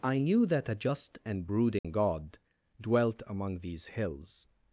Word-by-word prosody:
I 130 +1 +2
knew 200 - +5
that 150 -9 +1
a - - +1
just 140 +7 -2
and 95 -6 -4
brooding 105 -3 +1
God 80 -6 0 0.4
dwelt 115 0 +3
among 100 -2 -5
these 85 -2 -7
hills. 85 -9 -6
105 Hz, 150 wpm, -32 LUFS, 90-120 Hz, 0.4 s, knew